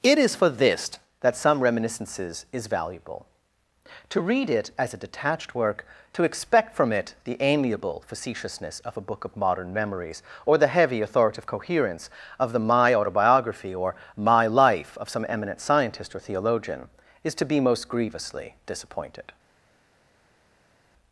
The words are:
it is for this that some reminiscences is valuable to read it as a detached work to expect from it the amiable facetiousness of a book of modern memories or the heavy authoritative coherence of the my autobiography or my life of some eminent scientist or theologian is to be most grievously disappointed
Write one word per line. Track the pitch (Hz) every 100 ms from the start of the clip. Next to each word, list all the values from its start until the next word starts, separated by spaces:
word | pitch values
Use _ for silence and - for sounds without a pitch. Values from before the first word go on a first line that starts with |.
it | 247 302
is | 247
for | - 175
this | 120 131 85 - - _ _
that | 123 -
some | 151 147
reminiscences | 123 117 113 - 104 - 90 82 -
is | 123
valuable | 107 98 82 87 - - - _ _ _ _ _ - - _
to | 156
read | 170 262 254
it | 117 - -
as | 127
a | 101
detached | 101 - 147 160 -
work | 123 107 101 - - _
to | -
expect | 170 - - 233 220
from | - 127
it | 104 - -
the | - 123
amiable | 139 147 127 104 95 73 -
facetiousness | 110 - 110 101 - 82 -
of | 117
a | -
book | 98 104
of | -
modern | - 95 90 90
memories | 101 104 95 85 82 - -
or | - 151
the | 143
heavy | 160 156 120
authoritative | 107 131 110 - -
coherence | 107 - 170 113 120 - - - -
of | 127
the | 117
my | 110 120 123
autobiography | 117 101 95 110 131 117 - 98
or | 92 92 - -
my | - 104 117 113
life | 123 135 92 73 -
of | 107
some | 117 110
eminent | 110 101 -
scientist | - 147 120 - -
or | 95
theologian | - 95 107 117 104 69 64 _ _ _
is | 160
to | -
be | 139 147
most | 127 117 -
grievously | 120 110 80 - - - _ -
disappointed | - - - 71 - - _ _ _ _ _ _ _ _ _ _ _ _ _ _ _ _ _ _